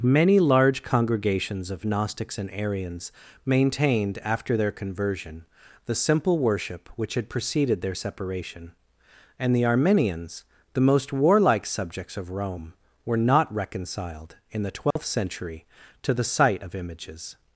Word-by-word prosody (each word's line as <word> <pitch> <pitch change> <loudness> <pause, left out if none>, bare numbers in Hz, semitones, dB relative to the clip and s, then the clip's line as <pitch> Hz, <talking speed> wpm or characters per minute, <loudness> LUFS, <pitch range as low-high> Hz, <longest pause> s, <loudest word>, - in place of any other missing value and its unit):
Many 160 +10 +6
large 135 -5 +5
congregations 105 -6 0
of 95 0 -8
Gnostics 105 +2 -3
and 100 -1 -6
Arians 95 -4 -5 0.3
maintained, 130 -6 +2
after 110 +2 -1
their 105 -1 +1
conversion, 95 -5 -6 0.4
the 120 - -2
simple 155 - +2
worship 100 - -2
which 110 -2 -5
had 120 -2 -3
preceded 125 +3 0
their 95 - -3
separation; 90 -3 -7 0.7
and 125 -1 +1
the 120 0 +3
Armenians, 120 - +2 0.3
the - - -2
most 135 +2 +4
warlike 150 - +5
subjects 95 +1 -6
of 95 -3 -8
Rome, 90 -4 -7 0.3
were 115 -1 -1
not 130 +2 +4
reconciled, 90 -5 -7 0.2
in 110 - -4
the 100 -2 -4
twelfth 150 +1 -2
century, 90 -7 -5 0.4
to 130 - +1
the 120 0 -1
sight 100 -3 +3
of 95 -1 -11
images. 85 -3 -10
105 Hz, 135 wpm, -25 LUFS, 95-130 Hz, 0.7 s, Many